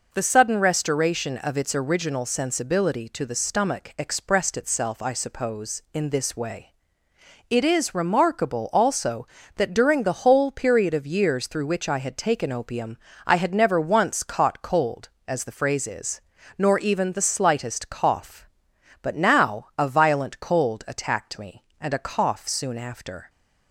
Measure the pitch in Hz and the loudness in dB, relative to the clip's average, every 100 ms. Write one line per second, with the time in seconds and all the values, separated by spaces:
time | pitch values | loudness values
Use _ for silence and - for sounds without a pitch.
0 | _ - 190 254 240 214 196 175 - 147 | _ -4 4 6 6 4 2 2 0 2
1 | 165 165 151 131 147 139 135 143 131 175 | 2 0 -4 -4 -4 -4 -2 -2 0 -2
2 | 165 135 123 - 131 - 123 180 185 120 | 0 -4 -4 -4 -4 -4 -2 0 0 -2
3 | 113 - 127 120 - 208 196 127 - - | -8 -8 -6 -4 -2 -2 -2 -4 -8 -10
4 | 147 - - 196 - - - - 117 110 | -6 -8 0 2 2 -6 -6 -2 -2 -2
5 | 120 120 117 - 117 110 110 - _ 156 | -6 -4 -8 -6 -6 -6 -8 -10 _ -4
6 | 151 139 - - 113 101 - _ _ _ | -2 -2 -2 -6 -8 -8 -18 _ _ _
7 | _ _ - - _ 240 285 339 - 180 | _ _ -20 -20 _ 2 4 2 0 -2
8 | 170 220 330 - 143 120 110 190 247 - | 0 4 2 2 -4 -4 0 4 4 2
9 | 131 117 - - - - 190 180 262 302 | -4 -4 -12 -20 -18 -4 0 4 4 4
10 | 190 170 254 269 277 - 254 240 185 156 | 0 2 6 6 4 0 2 4 2 -2
11 | 139 185 190 127 - 156 143 170 - 143 | -2 0 2 0 -4 -6 -4 -4 -2 -4
12 | 131 - 214 233 151 123 117 117 113 117 | -4 -4 -2 0 -2 -4 -6 -8 -8 -12
13 | - - - 175 180 196 220 175 156 220 | -20 -12 2 2 2 2 4 2 2 2
14 | 185 - - - 143 - - 175 120 - | 2 -2 -6 0 0 0 -2 0 0 -6
15 | - _ - 127 - - 143 143 113 87 | -18 _ -8 -8 -8 -4 -2 0 -4 -8
16 | - - _ _ - - 196 196 208 190 | -8 -10 _ _ -20 0 2 4 2 0
17 | 185 185 - - 185 151 120 - - - | 0 -2 -4 2 2 2 -2 -8 -10 0
18 | 156 113 - - - _ _ _ _ - | 0 0 -6 -20 -20 _ _ _ _ -8
19 | 131 127 190 277 135 104 - - 143 139 | -6 0 2 4 2 -2 -10 -4 0 4
20 | 156 143 131 - - 175 127 110 - - | 4 2 -2 -10 0 2 2 -2 -10 -10
21 | - 110 _ - 101 - _ _ 151 139 | -4 -4 _ -14 -14 -16 _ _ -6 -6
22 | - - 175 107 - - 135 117 120 120 | -4 -2 0 -2 -6 -6 -6 -8 -10 -12
23 | - 92 - _ _ _ _ | -14 -14 -16 _ _ _ _